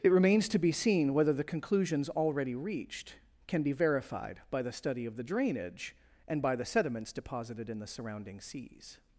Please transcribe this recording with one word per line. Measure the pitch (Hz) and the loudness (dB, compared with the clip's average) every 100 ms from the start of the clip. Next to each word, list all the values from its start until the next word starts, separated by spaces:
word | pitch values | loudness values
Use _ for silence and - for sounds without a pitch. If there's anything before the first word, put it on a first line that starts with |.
It | 190 | 6
remains | 185 185 214 202 | 8 8 6 4
to | 196 | 2
be | 165 | 2
seen | - 233 190 139 | 2 2 4 4
whether | 139 156 | 4 4
the | 139 | 2
conclusions | 147 160 - 202 170 147 139 | -2 -4 0 2 2 0 0
already | 156 156 143 131 | 0 0 0 -2
reached | 123 180 165 - - - - _ _ | -4 -4 -6 -8 -12 -16 -20 _ _
can | - 170 | -2 0
be | 143 | 0
verified | 139 165 139 - 104 107 92 - | 2 4 2 -2 -8 -8 -12 -6
by | 135 | -4
the | 123 | -2
study | - 147 123 | -4 -6 -4
of | 117 | -6
the | 110 | -6
drainage | 123 208 269 127 90 90 - - _ _ - | -4 -2 0 -2 -6 -8 -14 -14 _ _ -4
and | 156 | 0
by | 135 127 | 0 0
the | |
sediments | 120 226 160 113 110 | 2 2 2 -2 -6
deposited | - - 123 113 117 110 | -10 -8 -8 -6 -8 -8
in | 110 | -8
the | 104 | -8
surrounding | - 113 104 101 98 | -10 -8 -8 -10 -14
seas. | - 143 120 - - - _ | -12 -12 -14 -18 -20 -20 _